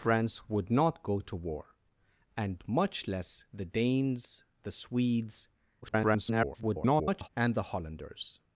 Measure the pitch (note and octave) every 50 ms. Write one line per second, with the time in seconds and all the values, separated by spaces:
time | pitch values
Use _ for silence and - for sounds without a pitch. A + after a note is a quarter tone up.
0 | - A#2 A2+ A2+ A2+ A2+ - - - - G#2+ G#2 F#2 F#2+ A2+ C3+ D#3 E3 D3+ -
1 | - - G2+ G2 - - - F2 E2 E2+ D#2 C#2+ - - _ _ _ _ _ _
2 | _ _ _ _ _ _ _ - G#2+ G2 F#2 E2+ - - A2 D#3 G3 G3 - -
3 | - - F#2+ F#2 F2+ - - - - _ - G2+ G2 F2 - A2 A#2 B2 C3 C3+
4 | C3+ C3+ B2+ A#2+ - - - - _ _ _ _ _ G#2+ - - - - B2 B2
5 | B2 B2 A#2+ A#2 A2+ A2 - - - _ _ _ _ _ _ _ - - - A2
6 | G#2+ G#2+ G#2+ G#2 - - A2+ A2+ - - - - A2 A2 G#2 D#2 - A#2+ D3 D3+
7 | - F#3+ G3 - - - _ B2 A#2 A#2+ A2+ A#2 F#2+ - - F#2 E2 D#2 D#2+ D2+
8 | D2 - - - - - - - _ _ _